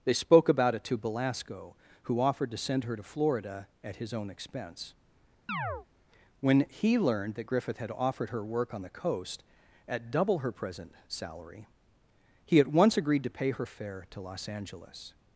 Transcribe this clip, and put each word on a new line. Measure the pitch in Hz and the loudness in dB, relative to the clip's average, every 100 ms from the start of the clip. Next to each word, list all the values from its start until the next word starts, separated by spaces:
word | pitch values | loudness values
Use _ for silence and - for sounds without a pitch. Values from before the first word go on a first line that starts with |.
They | - | 2
spoke | 120 - 165 160 | 0 8 8 10
about | 135 123 | 4 4
it | 113 | 2
to | - 120 | -2 -2
Belasco, | 110 110 131 120 - 95 87 - - - | -2 -2 -2 -4 -10 -12 -12 -18 -20 -14
who | - 120 | -2 2
offered | 131 131 131 | 2 2 -4
to | 113 | -4
send | - 131 | -4 -4
her | 117 | -4
to | 110 | -8
Florida | - 151 151 120 101 98 98 _ | -8 -2 0 0 -4 -12 -14 _
at | 110 95 | -14 -10
his | 113 | -8
own | 113 101 | -6 -8
expense. | 87 - 135 90 85 - - _ _ _ _ - 1077 784 539 - _ _ _ _ _ | -12 -12 -10 -12 -14 -16 -18 _ _ _ _ -10 -6 -6 -8 -14 _ _ _ _ _
When | 135 135 143 | 4 4 2
he | - 214 240 | 0 0 2
learned | 160 107 104 | 2 0 -4
that | 107 113 | -8 -4
Griffith | 127 - - | -4 -4 -8
had | 107 | -10
offered | - 127 - 120 | -4 -4 -2 -6
her | 117 | -6
work | 107 117 120 | -4 -4 -4
on | 107 | -6
the | 92 | -12
coast, | - 180 107 90 - _ _ _ _ - | -6 -4 -4 -6 -14 _ _ _ _ -8
at | 120 120 | -8 -2
double | 143 196 175 | 0 2 0
her | 127 | -2
present | - 98 92 82 - _ | -4 -8 -8 -14 -18 _
salary, | - 87 82 82 92 110 _ _ _ _ _ _ _ | -10 -10 -12 -14 -16 -20 _ _ _ _ _ _ _
he | - 160 | 6 6
at | 135 | 8
once | 151 214 208 | 8 6 6
agreed | 147 147 | 2 0
to | 127 | 0
pay | - 135 | -2 -2
her | 123 131 | -2 -8
fare | - 107 95 87 | -8 -10 -10 -12
to | 104 | -12
Los | 92 95 - | -10 -10 -8
Angeles. | 104 95 90 85 - - _ _ | -8 -10 -12 -16 -18 -18 _ _